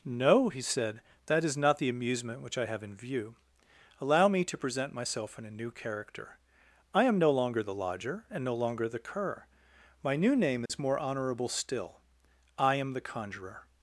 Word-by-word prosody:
"No," 135 - +6
he 135 -9 -8
said, 110 -2 -1 0.3
"that 160 +2 +4
is 155 -4 +1
not 145 +1 +4
the 140 - +1
amusement 120 0 -3
which 120 0 -7
I 120 -3 0
have 110 -1 -6
in 100 -1 -13
view. 120 0 -6 0.6
Allow 155 +8 +6
me 185 -2 +3
to - - -5
present 135 0 -3
myself 115 -3 -4
in 110 - -12
a 105 - -13
new 115 +2 -8
character. 105 -2 -9 0.6
I 195 - +8
am 240 -7 +5
no 160 -3 +7
longer 125 -4 +1
the 95 -1 -6
Lodger, 95 - -5
and 130 - -5
no 125 -2 -1
longer 115 -1 -1
the 115 0 -7
Cur. - - -5 0.5
My 135 -1 0
new 230 - +4
name 125 - +2
is 120 - -5
more 135 -1 +1
honorable 130 -2 -2
still - - -3 0.6
I 135 0 +5
am 135 -1 -3
the 130 - -6
Conjurer." 100 -4 -10
125 Hz, 190 wpm, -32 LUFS, 115-140 Hz, 0.6 s, I